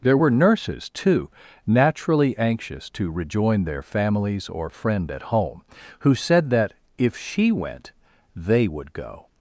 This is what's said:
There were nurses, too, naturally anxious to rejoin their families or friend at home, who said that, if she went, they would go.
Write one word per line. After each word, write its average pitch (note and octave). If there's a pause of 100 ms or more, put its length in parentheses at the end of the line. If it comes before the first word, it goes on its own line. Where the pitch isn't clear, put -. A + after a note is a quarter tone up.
There C3+
were D3
nurses, D3
too, D3 (380)
naturally C#3+
anxious A2+
to F2+
rejoin G2
their C#2+
families G#2
or E2
friend F#2+
at C2+
home, F#2 (380)
who C#3
said E3+
that, A2+ (220)
if B2
she -
went, D2+ (420)
they G#2+
would D2+
go. A1 (140)